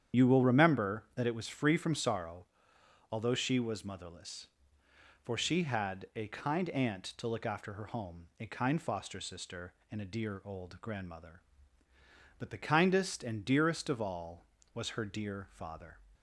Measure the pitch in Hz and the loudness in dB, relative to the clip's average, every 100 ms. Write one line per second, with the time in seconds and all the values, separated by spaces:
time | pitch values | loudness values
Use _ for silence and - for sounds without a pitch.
0 | _ 120 127 131 127 127 165 127 101 107 | _ 6 8 10 8 10 8 8 2 -2
1 | - - 120 113 - - 147 160 170 139 | -8 -2 -2 -2 -8 0 2 4 2 0
2 | 123 101 82 87 - _ _ _ _ _ | 0 0 -4 -12 -18 _ _ _ _ _
3 | _ 110 117 127 - 131 117 104 98 95 | _ -2 0 0 2 0 0 -4 -8 -10
4 | 87 85 - - - _ _ _ _ - | -12 -14 -14 -14 -16 _ _ _ _ -20
5 | - _ - 113 - 170 156 117 98 95 | -20 _ -4 -2 2 2 2 0 0 -6
6 | - 117 107 - 139 196 180 135 127 95 | -10 -8 -8 -6 -2 0 0 0 0 -2
7 | - - 117 113 117 101 - 101 107 120 | -10 -8 -4 -2 -4 -4 -8 -10 -8 -8
8 | 92 85 85 _ 110 - 123 160 - 101 | -8 -12 -18 _ -12 -2 0 2 0 -4
9 | - 95 - 92 - 90 87 _ _ 107 | -6 -10 -10 -12 -12 -10 -12 _ _ -10
10 | 98 113 110 95 104 95 90 90 117 104 | -6 -4 -4 -6 -10 -10 -10 -12 -8 -8
11 | 90 82 80 80 _ _ - _ _ _ | -8 -12 -16 -20 _ _ -20 _ _ _
12 | - - - _ 120 113 - 151 185 190 | -20 -20 -20 _ -12 -10 2 4 6 4
13 | 185 - 123 110 98 139 160 160 - 120 | 0 -6 -6 -6 2 4 4 0 -4 -4
14 | 101 87 85 85 _ _ _ 120 110 - | -2 -4 -8 -14 _ _ _ -8 -6 -6
15 | 104 107 104 98 95 - 85 80 82 - | -6 -4 -6 -6 -12 -12 -12 -12 -16 -20
16 | - _ | -20 _